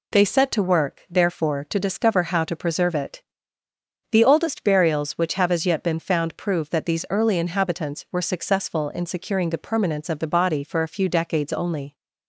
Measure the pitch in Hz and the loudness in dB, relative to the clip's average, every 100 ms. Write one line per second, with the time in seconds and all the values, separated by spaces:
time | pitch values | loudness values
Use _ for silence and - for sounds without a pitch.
0 | _ 202 202 - 269 - 185 175 147 _ | _ 2 4 2 2 0 2 2 0 _
1 | _ 180 175 - 156 143 143 196 190 - | _ 0 0 0 -2 -2 -2 -2 -2 0
2 | 226 196 165 175 160 165 170 165 180 160 | 2 2 0 -2 -2 -2 -2 0 0 0
3 | 139 - _ _ _ _ _ _ _ _ | -4 -10 _ _ _ _ _ _ _ _
4 | _ 220 226 302 320 - - 196 170 151 | _ 4 6 6 2 -2 2 4 4 2
5 | 147 - 165 - 175 175 175 165 170 160 | -2 -4 -2 0 0 0 0 0 0 -4
6 | - 170 165 - - 180 156 160 - 165 | 0 0 0 -4 -2 -2 0 -2 0 -4
7 | - 208 226 180 170 190 190 170 151 143 | -2 0 2 0 0 -2 -2 -2 -4 -6
8 | - 180 - 180 - 196 - 165 151 - | -6 -4 -4 -6 0 -2 0 -4 -2 -4
9 | 175 175 - 196 175 160 - 220 185 151 | -6 -6 -4 -2 0 -4 -2 0 0 -2
10 | - 156 151 170 180 147 - 165 160 - | -4 -4 0 0 0 -2 -2 -2 -2 -2
11 | 190 165 165 156 147 - 175 160 139 _ | 0 0 0 -2 -2 -2 -2 -4 -6 _
12 | _ _ | _ _